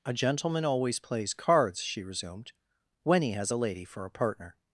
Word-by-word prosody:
"A 125 - -2
gentleman 145 +6 0
always 130 -4 +1
plays 110 -5 -3
cards," 130 - +4
she 110 - -4
resumed, 95 +3 -8 0.5
"when 175 +3 +6
he 135 -7 0
has 100 +1 -2
a 120 - 0
lady 105 -7 -3
for 95 +1 -11
a - - -11
partner. - - -4
120 Hz, 190 wpm, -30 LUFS, 95-135 Hz, 0.5 s, when